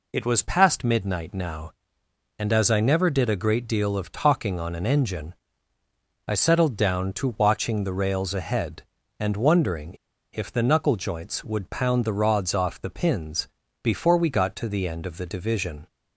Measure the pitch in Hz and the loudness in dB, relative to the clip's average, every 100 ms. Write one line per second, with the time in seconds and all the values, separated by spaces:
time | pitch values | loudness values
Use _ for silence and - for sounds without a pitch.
0 | _ 131 123 120 - 180 190 - 120 117 | _ -4 0 0 0 4 4 4 2 2
1 | 95 90 82 95 87 78 78 _ _ _ | 2 -2 -4 -4 -4 -6 -10 _ _ _
2 | _ _ _ - 107 110 107 107 113 165 | _ _ _ -6 0 2 4 4 4 4
3 | 180 135 113 101 107 113 117 107 104 101 | 2 2 0 0 2 0 0 0 0 -2
4 | 87 - 151 139 107 90 85 85 101 143 | -6 0 2 2 -2 -4 -4 -2 0 0
5 | 117 85 78 - _ _ _ _ _ _ | 0 -4 -8 -14 _ _ _ _ _ _
6 | _ _ - 104 - 165 160 104 101 92 | _ _ -4 0 2 4 2 2 0 2
7 | 95 - 135 113 104 107 - 107 95 92 | -2 -2 -4 2 2 2 -2 -2 -2 -2
8 | 98 95 95 95 85 120 80 78 _ _ | 0 0 -2 -4 -2 -4 -4 -10 _ _
9 | _ _ 107 101 131 175 120 82 76 - | _ _ -4 2 4 4 2 -2 -8 -16
10 | _ _ _ - 104 123 120 156 151 110 | _ _ _ -8 -4 0 2 2 2 0
11 | - 82 82 - 113 107 92 - 127 123 | -2 -6 -6 -10 -6 -6 -6 -4 0 2
12 | 110 101 107 107 92 98 90 - 92 - | 0 0 2 2 0 0 -2 -4 -10 -2
13 | 175 107 80 78 - _ _ _ 120 104 | 0 0 -4 -8 -8 _ _ _ -2 0
14 | 170 175 165 - 95 - 110 101 90 82 | 2 4 2 2 -2 -2 -4 -2 -2 -4
15 | 85 80 87 92 98 113 87 76 76 _ | -6 -6 -6 -4 -2 -2 -4 -8 -14 _
16 | _ | _